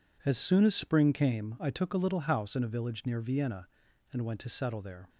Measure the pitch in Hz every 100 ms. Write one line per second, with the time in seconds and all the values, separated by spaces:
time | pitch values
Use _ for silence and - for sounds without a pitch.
0 | _ _ 143 127 - 185 214 - - 156
1 | 147 143 139 113 107 117 156 - 185 185
2 | 185 185 143 131 104 131 120 117 120 113
3 | 123 117 113 135 139 98 87 _ _ _
4 | _ 131 117 107 117 - 127 110 95 90
5 | 90